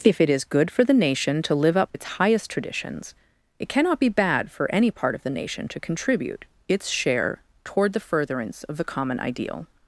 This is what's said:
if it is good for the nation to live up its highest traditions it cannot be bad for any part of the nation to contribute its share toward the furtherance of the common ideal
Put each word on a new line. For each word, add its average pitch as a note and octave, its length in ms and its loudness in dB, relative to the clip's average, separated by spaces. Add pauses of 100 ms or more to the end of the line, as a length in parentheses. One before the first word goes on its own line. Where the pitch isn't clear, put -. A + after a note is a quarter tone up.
if G#3 160 6
it D#3+ 100 6
is C#3 140 2
good D3+ 280 2
for - 120 2
the C4 100 4
nation D3+ 500 2
to D3+ 120 0
live D#3+ 220 4
up - 160 0
its - 140 -14
highest G#3 440 2
traditions - 640 -8 (460)
it - 100 -8
cannot D#4 320 2
be C4 80 4
bad F3+ 420 2
for - 240 -4
any A3 160 4
part B2+ 240 -2
of - 100 -10
the C3 60 -2
nation - 380 -6
to - 120 -10
contribute - 680 -4 (220)
its G3 200 -2
share - 540 -2 (220)
toward G3 280 0
the G#3+ 80 -2
furtherance C3+ 640 -4
of D3+ 140 -10
the - 60 -2
common C3 360 -4
ideal - 480 -6 (200)